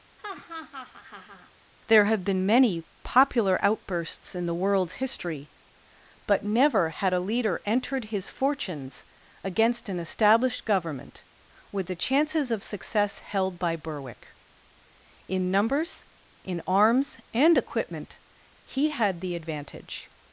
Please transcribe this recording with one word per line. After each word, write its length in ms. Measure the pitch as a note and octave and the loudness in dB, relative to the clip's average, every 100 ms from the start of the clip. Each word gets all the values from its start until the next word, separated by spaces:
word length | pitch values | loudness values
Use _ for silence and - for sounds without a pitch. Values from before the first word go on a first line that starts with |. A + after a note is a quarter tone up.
| _ _ G#4 D#4+ - E4 C#4 C#4 B3 - - G3+ F#3 F#3+ F3 _ _ _ - | _ _ -12 -12 -10 -12 -10 -14 -14 -18 -20 -20 -20 -20 -20 _ _ _ 4
There 180 | A3 G#3 | 4 6
have 180 | G#3+ | 2
been 220 | F3+ F#3+ F#3+ | 0 0 4
many 400 | A#3 B3 E3+ - _ | 4 4 2 -6 _
popular 560 | - B3+ C4+ B3 G3 F#3 | 0 2 4 2 2 2
outbursts 720 | G3+ G#3+ - F3 D#3+ - - | 2 0 -2 -4 -4 -10 -10
in 120 | F3+ F3 | -4 -2
the 100 | E3+ | 0
world's 400 | F#3+ G3 F3 - | 2 2 0 -2
history; 560 | C4 - F3 D3+ D3 _ _ _ _ _ - - - | -4 -2 -4 -6 -10 _ _ _ _ _ -20 -14 0
but 200 | G3+ G#3 | 0 2
never 460 | A3 C#4+ A3+ E3 | 4 4 4 0
had 200 | - G3 | 0 0
a 80 | F3+ | 0
leader 420 | F#3+ A#3 A3 E3+ - | 0 0 0 -2 0
entered 400 | A#3+ - C4+ G#3+ | -2 0 -4 -2
his 240 | G#3 - | -4 -6
fortunes 760 | - C4+ C#4 - D3+ C3 - - _ - - | -2 -2 0 -6 -6 -8 -12 -20 _ -20 -10
against 460 | F#3+ F3+ A3+ A#3 - | -4 2 2 0 -4
an 100 | F3+ | -4
established 640 | E3 - G#3 A3+ B3 - | -4 2 4 6 4 -2
Government 640 | - G3 E3 C#3+ - - - _ _ - - | 0 0 0 -6 -10 -16 -20 _ _ -20 -8
with 140 | G3+ F3+ | -6 -4
the 80 | F3 | -4
chances 560 | - C4+ D4+ D#4+ B3+ | 0 0 2 0 0
of 120 | G#3+ | -2
success 560 | - G3 - G#3+ G3+ - | -4 -8 -2 0 0 -2
held 400 | - G3+ F#3+ F3+ | -4 -2 0 0
by 160 | F3 E3 | -2 -2
Berwick! 540 | D#3+ D3+ C3+ - - - _ _ _ _ _ _ - - - | -4 -6 -8 -10 -18 -20 _ _ _ _ _ _ -20 -20 -4
In 240 | F#3 F3+ | -2 2
numbers, 540 | F#3+ A3 C#4 E4 - - _ _ _ | 2 2 0 -2 -8 -14 _ _ _
in 200 | - F3 - | -6 -6 0
arms 520 | F#3+ G#3+ B3 C#4 - - | 4 4 4 0 -8 -6
and 240 | A3+ D#4 D4 | 2 6 4
equipment, 640 | - A3+ - D#3+ D3+ - _ _ _ _ | 2 -4 -4 -6 -10 -16 _ _ _ _
he 240 | - C4 D4 | -8 -2 -2
had 320 | C4 G#3 F3 | 2 0 0
the 160 | F3+ F3 | -4 -4
advantage. 720 | D#3+ D3+ D3+ - - - - _ _ | -4 -6 -8 -12 -12 -14 -14 _ _